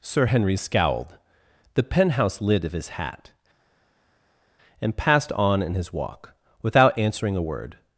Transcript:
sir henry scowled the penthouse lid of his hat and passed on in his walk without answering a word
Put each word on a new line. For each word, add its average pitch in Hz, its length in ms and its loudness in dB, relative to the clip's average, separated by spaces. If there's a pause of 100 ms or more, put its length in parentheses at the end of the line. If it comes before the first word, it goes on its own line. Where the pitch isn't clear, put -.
sir 135 220 0
henry 101 320 2
scowled 76 640 -2 (560)
the 131 80 2
penthouse 131 580 0
lid 101 240 2
of 78 80 -4
his 82 180 -6
hat - 420 -10 (1500)
and 110 180 -4
passed 151 360 2
on 98 300 2
in 85 100 -4
his 92 220 -4
walk - 400 -8 (280)
without 131 360 4
answering 107 360 0
a 92 80 -2
word 62 360 -8 (200)